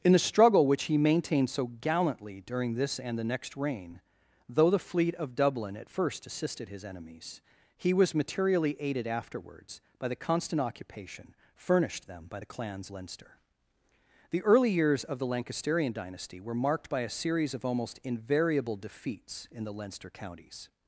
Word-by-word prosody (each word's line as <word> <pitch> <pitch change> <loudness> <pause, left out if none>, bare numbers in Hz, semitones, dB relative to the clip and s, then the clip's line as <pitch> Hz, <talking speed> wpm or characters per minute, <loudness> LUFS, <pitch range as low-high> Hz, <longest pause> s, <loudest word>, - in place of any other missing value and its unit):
In 180 - +8
the 180 - +9
struggle 215 -1 +7
which 140 0 +3
he 155 - +2
maintained 150 -3 +3
so 135 -3 -2
gallantly 120 - -2
during 125 +4 -3
this 135 +2 -1
and 120 -3 -5
the - - -4
next 120 +2 -4
reign, 105 -12 -6 0.5
though 155 +7 +5
the 200 - +4
fleet 170 -1 0
of 150 -8 -7
Dublin 120 -7 0
at - - -14
first - - -2
assisted - - -7
his 100 0 -12
enemies, 80 -5 -13 0.4
he 180 - +1
was 185 -3 +4
materially 165 0 +1
aided 140 -5 -3
afterwards 115 0 -8 0.2
by 125 - -3
the 125 - -4
constant 165 +1 -1
occupation 110 - -8 0.2
furnished 180 -4 0
them 85 -3 -15
by 100 +4 -11
the 100 - -10
clans 100 -5 -9
Leinster. 95 -2 -13 0.9
The 170 - -1
early 235 +2 +7
years 150 - +3
of 140 -5 -7
the 130 - -2
Lancasterian 130 +4 -1
dynasty 90 -4 -10
were 115 +5 -7
marked 140 +6 -1
by - - -1
a 120 - -4
series 160 +2 -1
of 130 -1 -8
almost 125 -2 -3
invariable 130 0 0
defeats 105 +1 -10
in 110 -2 -8
the 105 - -8
Leinster 100 -2 -11
counties. 85 -4 -14
125 Hz, 170 wpm, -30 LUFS, 105-155 Hz, 0.9 s, the